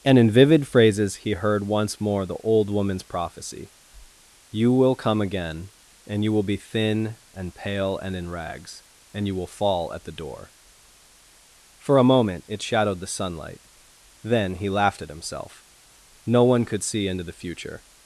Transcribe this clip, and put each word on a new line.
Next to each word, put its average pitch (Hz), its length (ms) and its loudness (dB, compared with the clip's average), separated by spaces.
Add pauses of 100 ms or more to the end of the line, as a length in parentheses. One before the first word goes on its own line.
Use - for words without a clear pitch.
And 135 140 8
in 113 140 8
vivid 139 360 6
phrases 107 500 4
he 107 160 -4
heard 101 340 -2
once 104 340 -2
more 101 240 0
the 87 180 -10
old 110 260 4
woman's 101 340 -2
prophecy: - 680 -10 (800)
"You 113 220 2
will 131 240 4
come 107 260 0
again, 87 480 -6 (380)
and 104 160 -4
you 110 100 0
will 107 100 2
be 101 140 -2
thin 110 600 -4 (160)
and 92 200 -12
pale 98 460 -4
and 95 160 -8
in 87 140 -8
rags, 85 540 -12 (300)
and 104 140 -4
you 98 80 -4
will 90 120 -6
fall 90 460 -2
at - 120 -14
the - 60 -12
door." 73 420 -14 (1200)
For 143 200 2
a 127 60 6
moment 120 440 4
it 107 140 -8
shadowed 104 380 -2
the 92 80 -12
sunlight. 87 540 -10 (640)
Then 110 320 -2
he 98 140 -6
laughed 98 320 0
at 78 80 -14
himself. - 540 -14 (600)
No 120 180 4
one 120 220 4
could 104 180 -6
see 101 240 -4
into 92 160 -6
the 85 80 -12
future. 80 520 -12 (220)